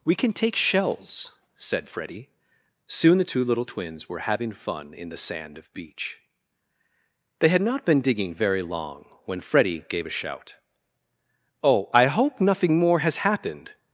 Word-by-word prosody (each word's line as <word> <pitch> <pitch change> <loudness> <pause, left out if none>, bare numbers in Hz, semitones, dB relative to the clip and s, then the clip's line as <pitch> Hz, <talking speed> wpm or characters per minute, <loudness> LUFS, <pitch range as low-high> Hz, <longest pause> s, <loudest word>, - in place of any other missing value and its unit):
"We 165 +3 +3
can 235 0 0
take 225 +2 0
shells," 195 0 0 0.2
said - - -3
Freddie. - - -10 0.6
Soon 165 +2 +6
the 185 - +3
two 130 -8 -1
little 120 0 0
twins 80 -8 -9
were - - -7
having 110 +2 -2
fun 75 -7 -9
in 85 - -12
the 85 - -11
sand 80 -2 -4
of 80 - -21
beach. - - -9 1.2
They 160 - +6
had 180 +2 +4
not 245 +7 -1
been 155 -5 +5
digging 105 -9 -1
very 95 +3 0
long 85 -2 -8 0.2
when - - -6
Freddie 85 -4 +2
gave 85 - -3
a - - -9
shout. - - -7 1.1
"Oh, - - +3
I 120 +1 +8
hope 255 - +1
nothing 190 -4 +3
more 175 -1 +4
has 165 0 0
happened!" 195 - -2
130 Hz, 165 wpm, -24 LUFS, -, 1.2 s, I